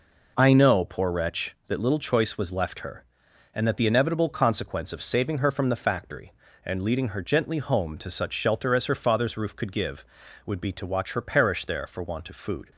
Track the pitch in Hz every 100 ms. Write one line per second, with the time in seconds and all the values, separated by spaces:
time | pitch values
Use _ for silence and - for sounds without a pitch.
0 | _ _ _ - 131 135 135 101 87 -
1 | 92 87 82 - - - _ 90 117 151
2 | - 117 110 - 90 92 90 - - -
3 | _ _ _ _ _ 110 113 110 110 120
4 | 151 165 165 - 123 - 104 87 80 -
5 | - 123 127 147 143 135 131 120 - 92
6 | - 71 50 _ _ _ - 95 101 127
7 | 127 98 87 151 - 160 - 123 82 78
8 | 92 - 87 - 110 107 131 123 - 139
9 | 127 110 117 - 107 - 107 104 82 69
10 | - - - - - 98 101 - 90 92
11 | 95 - - 147 113 90 - 78 71 -
12 | 87 80 80 87 - 80 -